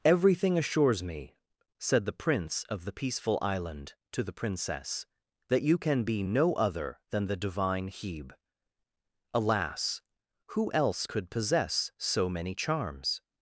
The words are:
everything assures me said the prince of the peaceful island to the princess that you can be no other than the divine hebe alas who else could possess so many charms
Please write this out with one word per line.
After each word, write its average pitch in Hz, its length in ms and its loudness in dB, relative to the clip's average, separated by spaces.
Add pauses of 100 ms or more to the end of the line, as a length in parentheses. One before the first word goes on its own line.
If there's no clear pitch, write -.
everything 180 540 6
assures 135 460 4
me 80 320 -8 (420)
said 113 280 2
the 101 80 -2
prince 101 560 -2
of 92 160 -6
the 98 60 -6
peaceful 123 500 -2
island 85 520 -4 (180)
to 120 120 -2
the 95 100 -6
princess - 720 -6 (420)
that 123 140 2
you 151 160 4
can 143 260 2
be 107 200 0
no 120 320 2
other 82 560 -2
than 104 160 0
the 98 100 0
divine 95 540 0
hebe 80 420 -8 (1000)
alas 104 680 0 (520)
who 220 200 0
else 131 320 2
could 101 260 -4
possess 117 680 -2
so - 320 0
many 90 240 -4
charms 95 680 -4 (200)